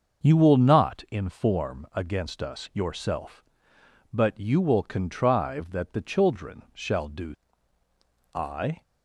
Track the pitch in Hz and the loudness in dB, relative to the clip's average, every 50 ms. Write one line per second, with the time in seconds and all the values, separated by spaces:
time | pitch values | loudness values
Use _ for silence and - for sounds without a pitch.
0 | _ _ _ _ - 143 156 160 160 156 143 127 123 127 151 156 95 67 - - | _ _ _ _ 4 4 6 8 8 8 8 8 6 6 6 6 4 2 -4 -14
1 | - _ - 104 98 92 - - - 113 98 85 73 65 64 65 76 - - 101 | -14 _ -6 -4 -4 -6 -6 -2 0 0 0 0 -2 -6 -8 -12 -16 -8 -8 -8
2 | 92 82 98 95 87 - - - - 67 65 - - - _ 101 92 85 82 - | -6 -4 -4 -6 -6 -8 -8 -10 -10 -10 -10 -14 -16 -10 _ -4 -4 -4 -6 -6
3 | - - 85 69 - - - - _ _ _ _ _ _ _ _ _ _ _ _ | -4 -4 -4 -4 -6 -14 -20 -20 _ _ _ _ _ _ _ _ _ _ _ _
4 | _ _ - 110 113 107 - - 101 104 131 180 190 156 123 101 92 - - 98 | _ _ 0 0 0 0 0 -4 -4 0 0 0 2 2 2 0 0 -2 -4 -4
5 | 92 85 - - 127 123 127 110 76 65 65 73 82 85 - 90 90 _ - 107 | -4 -4 -4 0 0 2 2 2 -2 -4 -8 -10 -10 -8 -6 -6 -6 _ -6 -8
6 | - - - 196 196 185 127 95 76 - - - - _ _ - - - 110 90 | -8 -4 0 2 2 2 2 -2 -12 -14 -16 -18 -20 _ _ -14 -4 -4 -2 -2
7 | 76 76 73 73 87 80 73 _ _ _ _ _ _ _ _ _ _ _ _ _ | -2 -6 -10 -10 -10 -10 -12 _ _ _ _ _ _ _ _ _ _ _ _ _
8 | _ _ _ _ _ _ _ 87 80 71 71 73 90 135 165 - _ _ _ _ | _ _ _ _ _ _ _ -8 -6 -6 -6 -4 -4 -4 -4 -8 _ _ _ _